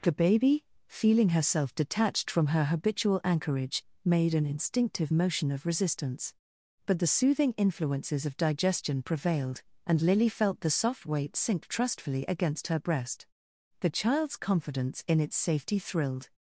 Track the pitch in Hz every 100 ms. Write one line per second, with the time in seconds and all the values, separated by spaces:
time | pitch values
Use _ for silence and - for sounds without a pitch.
0 | 180 156 170 220 262 294 _ - _ -
1 | 220 226 202 165 156 156 139 - 147 196
2 | 220 - - 170 147 160 143 165 214 208
3 | 214 190 - 170 - 135 131 - - -
4 | 180 170 165 160 147 147 - 247 240 -
5 | 151 160 180 - 139 139 175 165 185 -
6 | 135 123 - _ _ _ _ _ - 180
7 | 170 - 262 285 285 - 196 - 151 139
8 | - 143 147 - 156 147 185 185 - 135
9 | - 156 175 156 131 127 - - - 165
10 | 165 202 233 - 208 185 160 - 226 254
11 | - 151 143 - - 175 - - 247 -
12 | - 135 - 180 165 151 - 160 175 147
13 | 123 - - _ _ _ _ _ 175 -
14 | 220 294 311 - - 185 - 135 127 -
15 | - 160 151 - - 151 - 202 - 170
16 | 139 131 - _